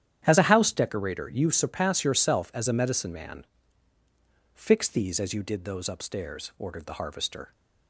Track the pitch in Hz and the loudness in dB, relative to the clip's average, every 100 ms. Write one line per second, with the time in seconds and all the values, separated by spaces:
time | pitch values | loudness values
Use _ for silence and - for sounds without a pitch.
0 | _ _ - 160 165 220 214 - 117 107 | _ _ 6 6 8 6 6 0 0 0
1 | 98 87 71 110 160 - 131 - 190 180 | -4 -4 -6 -2 0 0 -2 0 0 2
2 | 143 127 - 113 85 120 113 117 123 131 | 2 2 2 0 -2 -4 -2 0 0 -2
3 | 95 80 80 - - _ _ _ _ _ | -6 -10 -12 -14 -18 _ _ _ _ _
4 | _ _ _ _ _ - - 220 - - | _ _ _ _ _ -20 4 4 4 -2
5 | 95 90 98 107 95 104 92 95 90 92 | -2 -4 -4 -4 -4 -6 -6 -6 -8 -8
6 | - 104 80 73 - _ 95 85 82 78 | -8 -8 -8 -10 -14 _ -10 -10 -12 -8
7 | 78 - - - - _ _ _ | -8 -6 -8 -8 -16 _ _ _